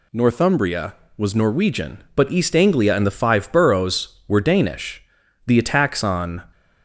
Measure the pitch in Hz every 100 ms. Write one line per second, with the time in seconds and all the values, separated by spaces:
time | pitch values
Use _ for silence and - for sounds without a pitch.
0 | _ 113 120 113 180 170 95 85 76 -
1 | _ - 104 110 110 123 208 - 76 -
2 | - - 135 180 - 160 202 151 101 98
3 | 101 - 117 107 - 165 165 95 92 -
4 | - _ - 101 98 190 101 - - -
5 | _ _ _ _ - 120 117 143 143 -
6 | 104 90 87 85 - _ _ _